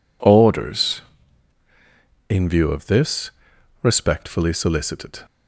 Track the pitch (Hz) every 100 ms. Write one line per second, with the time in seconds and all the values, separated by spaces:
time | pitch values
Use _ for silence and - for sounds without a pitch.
0 | _ _ 101 104 113 - - - - -
1 | - _ _ _ _ _ _ _ _ _
2 | _ _ _ 95 90 85 76 73 - 107
3 | 156 - - _ _ _ _ _ 123 -
4 | - 80 - - 85 85 - 78 - 78
5 | - - - _